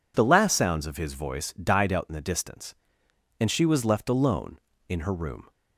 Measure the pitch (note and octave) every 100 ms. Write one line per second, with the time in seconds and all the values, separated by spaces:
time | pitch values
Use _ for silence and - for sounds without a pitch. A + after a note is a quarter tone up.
0 | _ - A2+ F3+ G#3+ - G2 D#2+ D2+ D2
1 | D#2 C2+ D2 C2+ - - E2+ G2 G2+ F2+
2 | - D#2+ D2 E2+ - - - - _ _
3 | _ _ _ _ A2 - E3 D3+ A2+ G#2+
4 | - B2+ C#3 E2 G1+ - _ _ _ F2
5 | E2 F2+ D#2 G#1+ - _ _